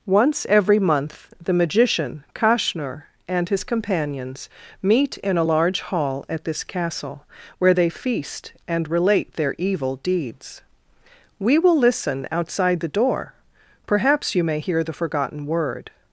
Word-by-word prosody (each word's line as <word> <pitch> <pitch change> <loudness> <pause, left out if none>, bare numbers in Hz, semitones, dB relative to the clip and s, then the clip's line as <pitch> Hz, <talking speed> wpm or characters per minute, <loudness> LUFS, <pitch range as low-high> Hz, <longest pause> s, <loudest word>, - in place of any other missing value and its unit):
Once 225 +10 +3
every 210 0 +6
month 155 -6 -1
the 180 +2 -2
magician, 170 - +2
Kaschnur, 160 - 0 0.2
and 180 -1 -1
his 195 -1 0
companions 150 - -4 0.3
meet 235 +8 +2
in 195 -3 -1
a 165 - +3
large 165 +3 +2
hall 140 -6 -3
at 160 -1 -5
this 160 -1 -3
castle, 170 -4 -6 0.3
where 185 0 +6
they 175 -1 +3
feast 165 - -5
and 165 -2 -2
relate 175 +5 +2
their 150 -4 -1
evil 160 -9 -2
deeds. 160 -5 -5 0.8
We 250 +10 +4
will 345 -1 +5
listen 240 - +1
outside 170 +2 0
the 165 - -3
door, 230 - -1 0.5
perhaps 270 +7 +2
you 180 - +3
may 155 -2 -1
hear 165 +1 -1
the 160 0 -7
forgotten 150 -3 -4
word. 160 0 -3
170 Hz, 140 wpm, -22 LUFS, 155-200 Hz, 0.8 s, every